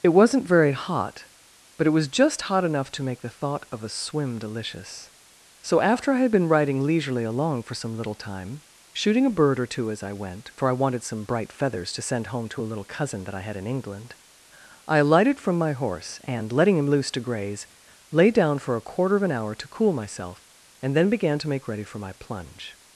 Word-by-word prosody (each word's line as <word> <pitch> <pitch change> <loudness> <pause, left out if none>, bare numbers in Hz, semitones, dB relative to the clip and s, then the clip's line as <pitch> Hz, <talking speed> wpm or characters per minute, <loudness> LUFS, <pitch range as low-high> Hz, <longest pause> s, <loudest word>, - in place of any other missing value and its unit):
"It 180 - +8
wasn't 230 +9 +6
very 165 -5 +6
hot, 135 -3 -5 0.5
but 160 - +1
it 155 0 +4
was 155 -1 +3
just 270 - +3
hot 190 -2 +1
enough 140 -5 -2
to 140 - -5
make 125 -2 -5
the 120 - -8
thought 145 +4 -6
of 125 -3 -10
a 110 - -8
swim 135 -5 -4
delicious; 110 +1 -10 0.5
so - - +3
after 240 +8 +3
I 265 - +3
had 255 -1 +3
been 190 -6 +4
riding 150 -4 +3
leisurely 140 -5 0
along 125 +3 -2
for 120 - -10
some 115 -1 -7
little 110 -2 -6
time, 105 +7 -11 0.3
shooting 245 +6 +3
a 235 -7 -1
bird 140 -4 +4
or 125 - -1
two 115 -3 -4
as 105 - -8
I 100 0 -8
went, 100 0 -11
for 135 - 0
I 125 0 0
wanted 130 -4 0
some 110 -3 -7
bright 110 -1 -4
feathers 110 -10 -4
to - - -5
send 120 -4 -3
home 115 -2 -6
to - - -7
a 110 - -6
little 110 -3 -8
cousin 115 -4 -6
that 100 - -10
I 95 - -8
had 105 +1 -9
in 95 +2 -9
England, 115 -2 -8 0.7
I 155 - +3
alighted 170 - +6
from 185 -9 0
my 160 -2 +1
horse, 130 -9 -6
and, 115 -4 -6
letting 170 +9 +5
him 145 -1 +1
loose 140 -1 +2
to - - -3
graze, 105 -4 -6 0.4
lay 170 +8 +7
down 170 -11 +3
for 130 -3 -3
a 115 - -7
quarter 185 +3 +1
of 200 - +2
an 190 - +2
hour 110 -6 -4
to 110 - -11
cool 215 -3 +1
myself, 95 - -9 0.4
and 135 +3 -1
then 175 +6 +5
began 175 -11 +1
to 150 +1 -5
make 135 -1 -4
ready 105 -2 -6
for 105 +1 -13
my 95 -2 -10
plunge. - - -13
135 Hz, 225 wpm, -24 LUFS, 110-160 Hz, 0.7 s, It